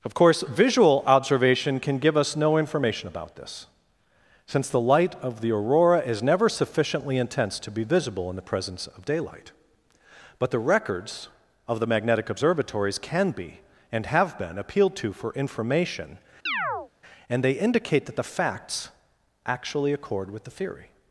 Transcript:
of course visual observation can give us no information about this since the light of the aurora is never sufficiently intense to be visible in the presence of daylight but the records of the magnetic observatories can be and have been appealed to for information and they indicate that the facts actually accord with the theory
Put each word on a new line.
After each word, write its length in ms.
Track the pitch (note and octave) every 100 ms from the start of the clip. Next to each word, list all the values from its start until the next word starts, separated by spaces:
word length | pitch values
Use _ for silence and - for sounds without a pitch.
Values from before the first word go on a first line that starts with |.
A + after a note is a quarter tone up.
of 100 | A#2+
course 300 | - E3+ D#3
visual 600 | - A#2+ B3 A#3 F3+ C#3
observation 720 | - C3+ C3 C3+ B2+ B2+ D3 C3+
can 200 | D3 C3+
give 180 | D3 D3+
us 180 | C#3+
no 220 | D#3 D3+ D#3
information 500 | D3+ D3+ A#2+ G#2 F#2+
about 280 | E2 D#2+
this 320 | - - - - _ _ _ _ _ _ _
since 240 | - C#3 C3+
the 100 | B2+
light 360 | A#2 D3 F3+ -
of 200 | B2+ A2
the 100 | A2+
aurora 480 | G#2+ G#2+ D3+ E3+ E3+
is 240 | C3 G#2+
never 260 | B2 F3+ A3
sufficiently 680 | - D#3 - D3 E3 C#3+ C3
intense 420 | A#2+ - G#2+ -
to 120 | -
be 120 | G#2+
visible 460 | A2+ F3+ B2+ F#2+ F2+
in 60 |
the 60 | F#2+
presence 460 | - G2 F#2+ F2+ -
of 180 | -
daylight 460 | F#2+ D#3+ C3+ D#2 - _ _ _ _ _ _ - - _
but 100 | B2+
the 100 | A#2+
records 680 | B2 G#3 - F#2 G#2 - - _ _ _ -
of 120 | A2+
the 80 | A2+
magnetic 440 | A2 A2+ A2+ -
observatories 680 | G#2 D3+ E3+ - G#2+ G2+ -
can 320 | - E3 G3
be 280 | G#2+ E2+ - _ _ _
and 140 | A2
have 340 | G2 D#3 F3+ -
been 180 | F2 F#2
appealed 380 | - G3+ G3
to 160 | G3 G#2+
for 220 | F#2 A2+
information 840 | - C#3 - A2+ D3 F3 - D2+ - _ - - B5+ F5+ F#4+ C#4 _ - - -
and 160 | B2
they 100 | C3
indicate 520 | C#3 G#3+ A#3+ - C#3+
that 100 | -
the 80 | -
facts 680 | - - D#3+ G2 - - - _ _ _ _ _
actually 460 | - B2+ - D3 C#3+
accord 360 | C#3+ - G2 F#2+
with 140 | G#2+
the 80 | -
theory 400 | - F#3+ - - _ _